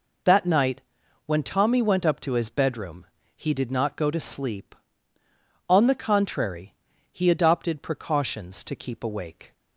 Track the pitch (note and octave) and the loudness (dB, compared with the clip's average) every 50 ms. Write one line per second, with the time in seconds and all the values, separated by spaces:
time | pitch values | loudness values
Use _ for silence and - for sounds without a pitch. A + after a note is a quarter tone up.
0 | _ _ _ _ _ F#3 F#3 G#3 - F3+ E3 D3 C3+ C3 B2+ - _ _ _ _ | _ _ _ _ _ 4 4 4 4 2 2 2 2 0 -2 -6 _ _ _ _
1 | _ _ _ _ _ - D3+ D3+ C#3+ - - G3 G3+ A3+ B3 B3+ A#3 G#3 F#3+ F#3 | _ _ _ _ _ -2 -2 -2 -2 -2 0 0 2 2 2 2 2 2 0 2
2 | - D#3+ C#3+ - - C#3 B2 A#2+ A#2 A2 _ - C3+ C3+ B2 A#2+ G2+ F2 D#2+ F2+ | 2 0 -2 0 -4 -2 -2 -2 -2 -2 _ 0 0 0 0 -4 -10 -10 -10 -14
3 | F2 _ _ _ _ _ _ _ - D#3 C#3+ C3+ C3 A#2 C3 B2+ C3+ D3 _ - | -18 _ _ _ _ _ _ _ -4 -4 -2 -2 -2 -2 0 -2 -2 -2 _ -2
4 | D#3 D3 C#3+ E3 - - - - C#3 B2 G#2+ G2 - _ - _ _ _ _ _ | -2 -2 -2 -4 -8 -8 -8 -6 -4 -4 -4 -6 -10 _ -20 _ _ _ _ _
5 | _ _ _ _ _ _ _ _ _ _ _ _ _ - F3+ G3 A#3 B3 C4+ C4 | _ _ _ _ _ _ _ _ _ _ _ _ _ 4 4 6 6 4 2 0
6 | - - G#3 G3+ G3+ - - D#3 A#2+ G2 F2 E2+ F2+ - _ _ _ _ _ _ | 0 0 2 2 2 0 -2 -2 -2 -2 -4 -8 -14 -16 _ _ _ _ _ _
7 | _ _ _ - F3+ F3 E3+ D#3 F3 D#3+ E3+ - - E3+ D#3+ C#3+ - - D3+ _ | _ _ _ 0 2 2 2 4 4 4 2 2 0 -4 -4 -4 -6 -8 -8 _
8 | - - D#3 C#3+ C#3 - - A2 F2+ F2+ F#2 - - - C#3 - - - A#2 _ | -2 -2 0 0 0 -2 -6 -8 -10 -12 -12 -14 -8 -8 -10 -8 -6 -8 -8 _
9 | - A2+ G#2+ G#2 F2+ E2 - _ - - _ _ _ _ _ | -6 -6 -4 -6 -8 -8 -12 _ -20 -20 _ _ _ _ _